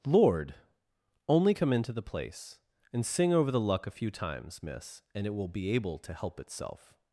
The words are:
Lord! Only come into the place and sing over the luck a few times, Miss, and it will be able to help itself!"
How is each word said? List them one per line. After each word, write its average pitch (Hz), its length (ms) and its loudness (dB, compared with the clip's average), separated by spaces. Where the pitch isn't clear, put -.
Lord! 127 500 4
Only 180 260 6
come 160 220 2
into 117 200 0
the 110 100 -6
place - 580 -10
and 120 120 0
sing 175 280 2
over 151 180 4
the 127 100 2
luck 98 260 0
a 92 40 -8
few 110 200 -4
times, 76 520 -8
Miss, - 400 -12
and 101 120 -4
it 104 40 -4
will 101 180 -4
be 95 220 -4
able 98 280 -2
to - 140 -12
help - 260 -8
itself!" - 600 -12